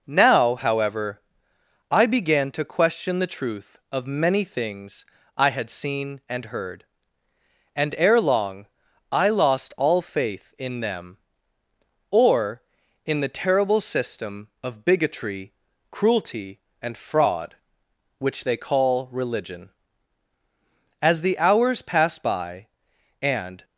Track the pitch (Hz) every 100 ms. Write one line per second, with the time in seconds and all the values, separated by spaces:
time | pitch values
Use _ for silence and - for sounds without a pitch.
0 | - 156 240 190 120 123 127 113 107 107
1 | 104 101 _ _ _ _ _ _ _ 180
2 | 233 247 160 147 139 143 147 - 165 -
3 | - 180 180 - 127 104 - _ _ 135
4 | 127 143 165 202 196 - 110 98 98 -
5 | - _ _ - 139 131 117 - 147 139
6 | 139 139 _ 123 113 113 92 90 _ _
7 | _ _ _ _ _ _ _ - 147 139
8 | 180 233 165 120 101 98 101 _ _ _
9 | _ 143 196 214 147 131 - - 139 180
10 | 170 151 120 95 - _ 131 123 110 92
11 | 87 95 _ _ _ _ _ _ _ _
12 | _ 214 247 127 104 117 _ _ _ _
13 | - 147 139 - 185 190 196 214 - 139
14 | 123 - 107 101 107 _ 127 110 135 185
15 | 151 - 110 98 95 _ _ _ _ -
16 | 214 240 - 113 98 98 _ _ 120 113
17 | - 156 139 87 82 _ _ _ _ _
18 | _ _ 135 - 131 117 - 139 131 127
19 | 127 123 127 113 87 87 95 _ _ _
20 | _ _ _ _ _ _ _ _ _ _
21 | 156 165 180 180 170 208 247 254 - 165
22 | 160 - 120 95 87 90 107 _ _ _
23 | _ _ 143 123 90 95 _